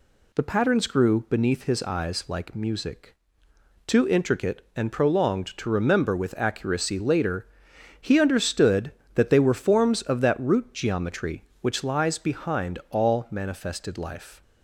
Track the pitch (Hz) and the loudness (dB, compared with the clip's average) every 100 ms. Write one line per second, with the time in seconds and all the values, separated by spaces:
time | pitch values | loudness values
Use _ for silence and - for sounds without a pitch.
0 | _ _ _ - 143 202 247 240 - 139 | _ _ _ -6 -2 0 2 0 0 4
1 | 117 110 113 120 117 131 - 120 92 90 | 4 4 0 0 2 0 -2 -4 -2 -4
2 | 82 90 - 90 87 110 110 107 82 - | -4 -6 -6 -8 -6 -6 -4 -4 -6 -10
3 | - _ _ _ _ _ _ _ - 226 | -20 _ _ _ _ _ _ _ 2 2
4 | 254 180 175 123 - - _ - 113 - | 4 0 0 -2 -2 -6 _ -6 -4 0
5 | 147 185 143 95 92 - 117 110 117 202 | 2 2 0 -2 -6 -8 -2 0 2 2
6 | 113 90 92 - 110 - 101 87 - 95 | 2 -2 -4 -2 -4 -2 -4 -2 -2 -2
7 | 113 165 104 90 - _ _ - - - | 0 0 0 -4 -10 _ _ -20 -20 -20
8 | - 294 302 254 - - 131 98 117 - | 2 4 4 2 0 4 4 4 -2 -14
9 | _ - 117 139 135 120 - 208 233 226 | _ -2 4 4 4 2 2 4 4 0
10 | - 127 123 117 127 220 240 - 113 92 | -2 0 2 0 0 0 -2 -4 -2 -2
11 | 85 - 85 80 _ _ 123 - 135 139 | -4 -6 -8 -8 _ _ -4 -4 -4 -2
12 | 160 160 160 143 - 143 90 87 - 110 | -2 -2 -6 -6 -4 -4 -4 -8 -6 0
13 | 113 117 117 101 95 95 90 85 - 87 | 2 0 -4 -6 -6 -6 -8 -8 -10 -8
14 | 85 85 - - _ _ | -10 -12 -16 -20 _ _